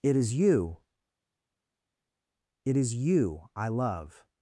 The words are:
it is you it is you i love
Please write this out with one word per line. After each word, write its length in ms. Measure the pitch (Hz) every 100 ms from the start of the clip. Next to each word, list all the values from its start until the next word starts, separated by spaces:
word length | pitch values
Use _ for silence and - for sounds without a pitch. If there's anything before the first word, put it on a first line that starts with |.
it 120 | 139
is 180 | 135 117
you 440 | 127 202 135 85 82 _ _ _ _ _ _ _ _ _ _ _ _ _ _ _ _ _ _
it 140 | 131 135
is 160 | 127
you 560 | 117 143 185 101 78 82 101
i 120 | 113
love 580 | 113 127 87 78 - _ _